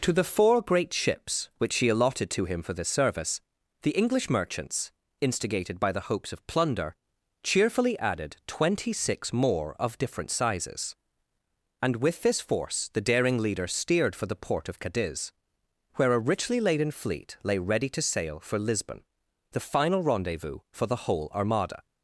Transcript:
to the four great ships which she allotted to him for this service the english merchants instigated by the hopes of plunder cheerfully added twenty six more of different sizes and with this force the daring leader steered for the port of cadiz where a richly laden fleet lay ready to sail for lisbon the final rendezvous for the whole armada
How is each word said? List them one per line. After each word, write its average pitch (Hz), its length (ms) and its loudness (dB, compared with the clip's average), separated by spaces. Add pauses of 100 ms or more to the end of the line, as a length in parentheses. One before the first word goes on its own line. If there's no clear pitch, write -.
to 175 120 2
the 175 100 4
four 220 400 6
great 180 300 2
ships - 560 -2 (100)
which 113 140 2
she 123 140 4
allotted 117 440 2
to 98 140 0
him 85 180 -2
for 92 100 -4
this 85 160 -2
service - 540 0 (400)
the 151 80 2
english 240 400 0
merchants - 640 -2 (280)
instigated 104 580 -2
by 98 140 2
the 95 140 -4
hopes - 260 -4
of - 160 -12
plunder 113 480 0 (480)
cheerfully 233 560 2
added 82 460 -2
twenty 156 480 0
six - 400 -4
more 101 440 0
of 117 200 -2
different 87 320 -6
sizes - 680 -4 (840)
and 127 160 0
with 147 240 0
this 233 180 2
force - 540 -4
the 104 100 0
daring 123 380 4
leader 92 260 0
steered - 480 0
for 107 100 -4
the 101 140 -6
port - 300 -4
of 87 100 -12
cadiz 90 540 -4 (640)
where 127 180 4
a 113 120 2
richly 226 360 0
laden 151 300 2
fleet - 520 -6
lay 101 140 2
ready 107 320 0
to - 120 -4
sail 78 380 -4
for - 180 -4
lisbon 104 440 -4 (500)
the - 140 -4
final 170 360 0
rendezvous 87 580 -2 (120)
for - 140 -2
the 117 180 -4
whole 78 300 -2
armada 104 500 0 (200)